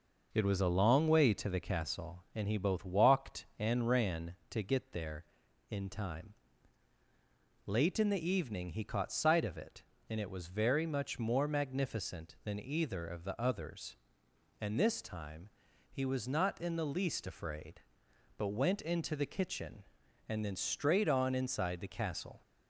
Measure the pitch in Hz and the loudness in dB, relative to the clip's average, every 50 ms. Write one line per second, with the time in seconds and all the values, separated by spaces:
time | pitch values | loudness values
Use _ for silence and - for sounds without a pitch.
0 | _ _ _ _ _ _ _ 117 98 98 98 90 98 87 87 92 98 113 127 143 | _ _ _ _ _ _ _ 2 4 4 4 4 4 4 6 6 6 6 6 6
1 | 160 156 160 160 151 120 101 - - 101 90 90 - - 98 82 80 - - - | 6 6 6 6 6 6 4 2 0 0 0 0 0 0 -2 0 0 -2 -6 -6
2 | 85 80 85 87 - _ _ 110 104 101 110 101 92 101 95 87 - 92 90 98 | -6 -8 -10 -12 -16 _ _ -2 0 0 0 2 2 2 0 0 -2 0 4 6
3 | 110 127 139 131 - - - - - - - - 107 110 120 123 117 117 123 127 | 8 8 8 6 2 -10 -14 -14 -14 -14 -8 -4 0 0 2 2 2 2 2 4
4 | 113 95 85 82 82 82 87 _ _ _ - 113 98 104 135 127 - _ - 87 | 2 2 0 -2 -4 -6 -10 _ _ _ -4 -4 0 0 0 -2 -2 _ -4 -4
5 | 80 78 76 76 - _ _ _ _ _ _ _ _ _ 107 101 98 95 - - | -4 -4 -6 -8 -10 _ _ _ _ _ _ _ _ _ -4 -4 -4 -4 -4 -4
6 | 104 92 82 80 - 101 104 _ _ _ _ _ _ _ _ _ _ _ _ _ | -4 -4 -4 -6 -10 -14 -20 _ _ _ _ _ _ _ _ _ _ _ _ _
7 | _ _ _ _ _ _ _ _ _ _ _ _ _ 107 101 113 143 185 - - | _ _ _ _ _ _ _ _ _ _ _ _ _ 0 2 4 4 4 4 2
8 | 214 208 202 175 - 175 190 190 156 120 107 90 90 87 76 107 104 - - 104 | 2 2 2 0 0 0 0 0 0 -2 -4 -4 -4 -4 -4 -4 -6 -2 -2 -2
9 | 95 - - - - 156 165 170 131 95 78 82 78 - _ - - _ _ _ | -2 -2 -4 2 4 4 4 4 2 0 -4 -6 -10 -12 _ -20 -20 _ _ _
10 | _ - 113 110 104 90 92 92 85 85 92 104 107 117 135 151 165 165 151 143 | _ -4 -4 -2 -2 -4 -4 -8 -8 -4 -2 0 2 2 2 2 0 -2 -2 -2
11 | 139 - - - 113 110 120 131 143 147 147 143 147 135 131 135 135 - - 104 | -2 -4 -4 -2 0 2 2 2 2 2 0 -2 -2 -2 0 -2 -2 0 -2 -4
12 | - - - 82 82 - - - - 104 101 101 - - 143 165 165 120 107 87 | -4 -4 -8 -8 -10 -12 -16 -8 -4 -4 -4 -4 -4 -4 -2 -2 0 0 -2 -4
13 | 82 85 87 85 82 95 - - 117 127 120 - 80 - - - - - - _ | -4 -4 -6 -6 -6 -6 -4 0 0 0 0 0 -6 -8 -8 -12 -14 -14 -14 _
14 | _ _ _ _ _ _ _ _ _ _ _ _ 110 104 107 120 185 233 - - | _ _ _ _ _ _ _ _ _ _ _ _ -4 -2 0 2 2 2 0 -2
15 | - - - 85 78 73 78 78 90 104 _ _ _ _ _ _ _ _ - 139 | -10 -10 -10 -8 -8 -8 -10 -12 -14 -16 _ _ _ _ _ _ _ _ -6 -4
16 | 135 131 135 123 107 123 139 156 180 196 - - - 175 170 165 160 147 139 180 | -2 -2 -2 -2 -2 -2 -2 0 0 -2 -2 -4 -4 -4 -2 -2 -2 -2 -2 0
17 | 202 160 - - - 92 - - - 80 76 76 - - - - _ _ _ _ | -2 -2 -2 -4 -8 -8 -8 -6 -6 -6 -6 -6 -8 -12 -16 -20 _ _ _ _
18 | _ _ _ _ _ _ - - 107 101 104 107 131 170 202 - - 160 175 170 | _ _ _ _ _ _ -6 -4 -2 -2 0 0 0 0 0 -2 -2 -2 -2 -2
19 | - - 151 139 143 - - - 185 - - - 90 76 - 113 - - _ _ | 0 -2 -2 -2 -2 -2 -2 -4 -4 -4 -4 -8 -6 -8 -8 -14 -18 -20 _ _
20 | _ _ _ _ _ - 110 107 107 104 95 - - - - - - 143 170 208 | _ _ _ _ _ -4 -2 -2 0 -2 -2 -4 -4 -6 -4 0 2 2 2 4
21 | 214 165 139 131 131 131 131 131 131 123 - - 95 90 90 87 95 92 - - | 2 2 2 2 2 2 0 0 -2 -2 -2 -2 -2 -2 -2 -4 -6 -8 -4 -4
22 | 113 92 85 - - - - - _ _ _ _ _ | -4 -2 -2 -6 -8 -10 -16 -16 _ _ _ _ _